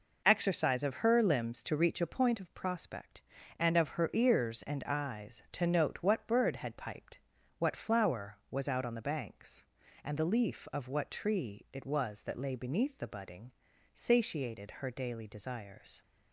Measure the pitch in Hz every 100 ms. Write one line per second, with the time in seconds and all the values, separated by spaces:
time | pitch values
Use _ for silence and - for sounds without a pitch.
0 | _ _ 185 214 - 180 147 127 139 -
1 | 226 233 208 131 117 117 - 151 170 -
2 | 170 - 247 233 185 - 185 180 - -
3 | - - _ - - - 165 170 160 -
4 | 170 226 254 175 117 113 - 143 - 147
5 | 143 107 104 - - - 175 175 151 -
6 | 180 220 - 240 214 127 120 - - -
7 | - - _ _ _ _ 165 - - 233
8 | 208 117 101 - _ 131 139 127 127 117
9 | 139 151 107 - - - - _ - -
10 | - 147 160 233 220 - - 143 123 143
11 | - - 214 208 120 104 - - 131 147
12 | 117 104 - - 139 127 127 160 277 -
13 | 113 107 98 90 120 _ _ _ _ -
14 | - 240 214 156 123 110 101 - 131 123
15 | 127 113 107 107 131 123 101 98 - -
16 | _ _ _